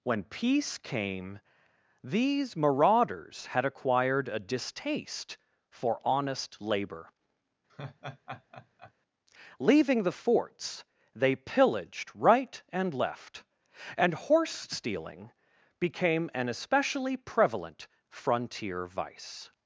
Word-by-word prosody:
When 115 -5 -1
peace 275 +5 -1
came 100 -1 -6 0.6
these 255 - 0
marauders 155 - +3
had 125 +2 0
acquired 130 0 +1
a 110 - -4
distaste 130 - -6 0.3
for - - -3
honest 135 -3 -1
labor; 100 -6 -4 2.5
leaving 270 -1 +5
the 180 -6 -1
forts, - - -1 0.3
they 130 +4 +3
pillaged 265 - +1
right 240 +4 +4
and 185 -3 -2
left, 125 - -5 0.5
and 175 -2 +4
horse 320 - +2
stealing - - -7 0.5
became 170 -2 0
an 125 -1 -2
especially 265 - 0
prevalent 115 - 0 0.2
frontier 110 -7 -3
vice. 90 - -10
145 Hz, 90 wpm, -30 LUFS, -, 2.5 s, leaving